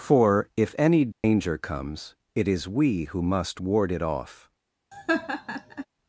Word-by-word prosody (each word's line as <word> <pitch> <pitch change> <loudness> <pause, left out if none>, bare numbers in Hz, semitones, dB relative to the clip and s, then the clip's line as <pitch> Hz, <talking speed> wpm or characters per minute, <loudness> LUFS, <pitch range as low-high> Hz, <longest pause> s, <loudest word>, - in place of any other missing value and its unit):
For 110 -8 +5
if 110 -2 +1
any 155 0 +6
danger 105 -7 0
comes, 70 +2 -9 0.2
it 105 - 0
is 95 -2 -1
we 105 - +1
who 80 +4 -6
must 90 +1 -2
ward 95 0 +1
it 85 -1 -3
off." 80 -2 -6
95 Hz, 130 wpm, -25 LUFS, 85-110 Hz, 0.2 s, any